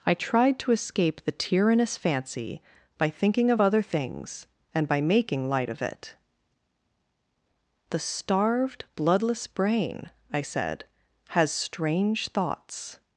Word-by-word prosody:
I - - +5
tried 235 +9 +3
to 250 - 0
escape 210 -7 +1
the 150 - -2
tyrannous 225 +8 +3
fancy 130 -7 -3 0.4
by 155 -1 +2
thinking 205 +9 +2
of 235 -3 +3
other 210 +2 +5
things 155 -10 -6 0.3
and 160 -1 0
by 145 0 +1
making 150 - +2
light 130 -3 0
of 115 - -8
it. - - -7 1.7
"The - - -2
starved, 235 +7 0
bloodless 210 +9 +1
brain," 210 +4 -1 0.2
I - - -1
said, - - -4 0.5
"has 165 -4 +3
strange 180 +9 -1
thoughts." - - -5
190 Hz, 125 wpm, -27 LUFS, 155-230 Hz, 1.7 s, I